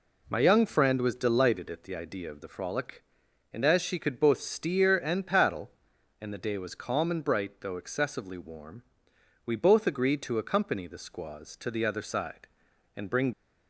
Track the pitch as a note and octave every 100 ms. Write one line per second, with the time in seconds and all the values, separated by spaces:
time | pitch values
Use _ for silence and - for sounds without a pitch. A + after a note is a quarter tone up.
0 | _ _ - G#2+ D3+ A3 A3 - C3+ C3
1 | B2 B2 B2 A#2 C3 G#2 E2 E2+ - F2
2 | E2 G2 E2 D2 D#2 - F#2 G#2+ - -
3 | _ _ _ _ _ A2+ C3+ F3 - F3
4 | D3+ B2 D3+ B2+ - - E3 F#3 F#3+ F#3+
5 | C#3 F#3 F#3+ F#3+ A#2+ E2 G2 _ _ _
6 | _ _ G#2+ G2+ G#2+ G2+ F2+ - - C3
7 | E3+ E3+ D3 A2 G2+ _ G2 F2+ - -
8 | D3 - F#2+ F2+ D#2+ D#2+ D2+ A2 _ _
9 | _ _ _ _ - A2 F3 G#3+ G3+ C3
10 | B2+ C#3+ - A2+ G#2+ G3+ G#3 G#2 F2 F2
11 | - - D#2 D2+ D2+ - B2 A2+ A2+ G#2
12 | - G#2+ D#2+ - - _ _ _ _ -
13 | G2+ B2 C3 - _ _